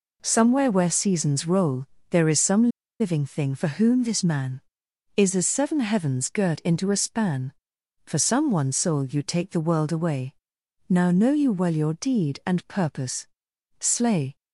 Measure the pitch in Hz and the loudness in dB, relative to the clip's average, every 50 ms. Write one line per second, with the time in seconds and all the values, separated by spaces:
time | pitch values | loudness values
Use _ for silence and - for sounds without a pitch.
0 | _ _ _ _ - - - 226 226 240 247 277 277 262 190 190 175 175 - - | _ _ _ _ -6 -2 2 4 4 4 4 2 2 2 2 2 2 2 0 0
1 | - 208 185 160 156 147 143 139 165 160 180 196 185 147 131 127 135 _ - - | 0 0 0 0 0 0 0 -2 0 0 0 2 2 0 -2 -4 -8 _ -18 -20
2 | _ _ - 175 160 156 156 - - - 196 208 233 240 - _ _ _ _ _ | _ _ 0 2 2 4 2 2 2 2 2 2 2 2 0 _ _ _ _ _
3 | 226 175 170 147 143 - - - 143 139 135 - - 160 143 - 220 233 247 254 | -4 -2 0 -2 -2 -4 -4 -4 -2 -2 -2 -2 -4 -4 -2 0 2 2 2 2
4 | 247 226 208 - - 170 151 139 131 131 131 131 _ _ _ _ _ _ _ _ | 0 -2 -2 0 0 0 0 0 -4 -6 -8 -10 _ _ _ _ _ _ _ _
5 | _ _ _ 214 208 180 190 185 170 - - - 277 294 330 294 226 202 226 214 | _ _ _ 2 2 2 2 0 0 0 0 -2 -2 0 0 -2 0 0 0 0
6 | 165 139 131 127 127 - _ 214 196 175 156 - _ 175 165 156 190 196 202 196 | 0 0 -2 -2 -4 -4 _ -2 0 0 -2 -2 _ -2 0 0 0 -2 -2 -2
7 | - - _ 226 220 185 143 131 127 135 _ _ _ _ _ _ _ _ _ _ | -2 -4 _ -2 -2 -2 -2 -4 -6 -8 _ _ _ _ _ _ _ _ _ _
8 | _ - - 151 - - 226 269 320 294 208 160 135 135 131 - - 190 156 143 | _ -4 -2 -2 0 2 2 2 2 2 0 0 0 0 -2 -2 -2 0 0 0
9 | 139 127 139 143 143 - - 175 175 - - 175 156 170 170 156 156 147 165 160 | -2 -2 -4 -4 -4 -2 -2 -4 -4 -2 -4 -2 0 0 0 0 0 -2 -2 -2
10 | 170 170 147 131 127 135 _ _ _ _ _ _ _ _ _ _ _ _ 190 180 | -2 -2 -4 -4 -6 -8 _ _ _ _ _ _ _ _ _ _ _ _ 2 2
11 | 180 180 175 185 220 254 294 302 285 262 208 170 185 175 160 156 151 151 160 - | 4 4 4 4 4 4 2 2 2 0 2 0 0 0 0 0 0 -2 -2 -4
12 | - 269 262 226 165 143 135 - _ 185 180 175 - - - 208 180 147 _ - | -2 -2 0 0 0 0 -2 -4 _ -2 -2 -2 -2 -4 -4 -2 -2 -2 _ -6
13 | 131 123 - - - _ _ _ _ _ _ _ _ _ _ _ - - - - | -6 -6 -6 -10 -12 _ _ _ _ _ _ _ _ _ _ _ -4 -4 -2 0
14 | 240 240 214 165 135 135 - _ _ _ | 0 2 2 0 -2 -4 -8 _ _ _